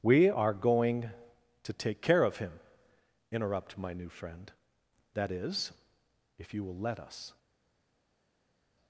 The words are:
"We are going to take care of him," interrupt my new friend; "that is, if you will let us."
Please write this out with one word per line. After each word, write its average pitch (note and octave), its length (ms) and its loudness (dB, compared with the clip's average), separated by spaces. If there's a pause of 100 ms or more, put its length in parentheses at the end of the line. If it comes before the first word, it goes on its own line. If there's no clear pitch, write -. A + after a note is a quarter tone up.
"We D3 260 8
are A2 240 2
going A#2 580 2 (520)
to - 100 -8
take - 280 -6
care E3 220 4
of G#2 140 0
him," E2+ 220 -8 (720)
interrupt G2+ 460 -4
my F#2 160 -6
new F2+ 160 -10
friend; F2 420 -14 (640)
"that G2+ 160 -2
is, G#2+ 420 -6 (640)
if - 180 -14
you G#2 80 -4
will F2+ 140 -8
let A2 220 -6
us." - 340 -16 (1600)